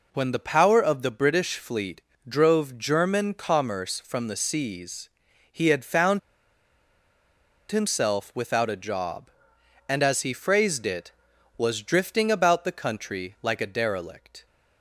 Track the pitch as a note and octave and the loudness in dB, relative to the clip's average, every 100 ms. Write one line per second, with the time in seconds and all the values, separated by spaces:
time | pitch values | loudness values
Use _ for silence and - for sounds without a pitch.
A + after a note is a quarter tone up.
0 | _ C#3+ C3 B2 - D#3 F#3 A3+ D#3 C#3 | _ -4 -2 -2 0 4 6 6 4 0
1 | C3 G#2+ C#3 E3 F3+ - - A2+ G2 E2 | -4 0 2 2 -2 -8 -4 -4 -4 -8
2 | _ _ B2 C3 D#3+ D#3+ C#3+ A#2+ C3 D3+ | _ _ -6 4 6 6 0 -8 -2 0
3 | F3+ G3+ G#3 G3 - D#3 B2+ G2 F#2 - | 2 0 -2 -6 0 0 0 -4 -6 -10
4 | - C3 A#2 G2+ - D#3 B2+ F2+ F2+ - | -6 -6 -6 -4 -4 -4 -6 -8 -12 -14
5 | - _ _ _ _ - E3 C#3+ - E3+ | -16 _ _ _ _ 0 2 2 2 2
6 | F3+ G3+ _ _ _ _ _ _ _ _ | 2 0 _ _ _ _ _ _ _ _
7 | _ _ _ _ _ _ - G#3+ G#3 - | _ _ _ _ _ _ -4 -2 -2 0
8 | A2+ G2+ - B2+ A#2+ A#2+ A2+ G2+ G2 G2 | 0 -2 -4 -8 -2 0 0 -4 -6 -4
9 | F2+ D#2 - _ _ _ _ _ - C#3 | -4 -8 -16 _ _ _ _ _ -6 2
10 | C#3 C3 C3+ B2 - G3+ G#3+ C#3 G#2+ F2+ | 2 2 -4 -4 2 2 2 0 -4 -4
11 | - _ _ _ _ - A#2 A2 G#2 E3+ | -10 _ _ _ _ -2 -2 -2 0 0
12 | F#3+ A3+ A3 G#3+ F3 E3+ F#3 - C3+ G#2+ | 2 -2 0 4 4 4 0 -4 -6 -6
13 | - G2 F2+ - A#2 A2+ G#2 G#2+ A2+ F#2+ | -6 -8 -8 -6 -4 -2 -4 -2 -2 -2
14 | E2 D#2 _ - _ _ _ _ | -8 -16 _ -20 _ _ _ _